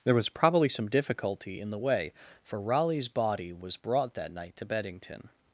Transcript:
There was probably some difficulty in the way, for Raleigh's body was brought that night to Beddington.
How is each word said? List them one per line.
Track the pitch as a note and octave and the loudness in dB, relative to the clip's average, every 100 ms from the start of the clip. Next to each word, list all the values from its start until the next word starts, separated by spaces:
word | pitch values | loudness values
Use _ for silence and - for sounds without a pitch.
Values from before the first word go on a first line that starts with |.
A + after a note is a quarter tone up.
There | B2+ | 4
was | A#2+ G#2 | 4 2
probably | - D#3+ E3+ D3 | 4 4 6 4
some | - G#2+ | 2 2
difficulty | C3+ C#3 B2 G2+ G2 - F2+ | 0 0 -4 -2 -4 -8 -8
in | G#2 | -8
the | G#2 | -4
way, | C3 A#2 D#2 - - - | 0 0 0 -8 -20 -20
for | - G#2+ | -8 -6
Raleigh's | G2+ C3+ E3 D#3 A#2+ | 0 2 2 0 -2
body | - A2 G2+ F2 | 0 0 0 -6
was | F2 F#2 F2 | -10 -10 -8
brought | A2 C3 B2+ | 0 0 0
that | - E2 | -4 -8
night | F2 F2 - | -8 -12 -12
to | G#2+ | -4
Beddington. | A2 G2 F2+ - A1+ - _ _ | -4 -4 -10 -14 -16 -18 _ _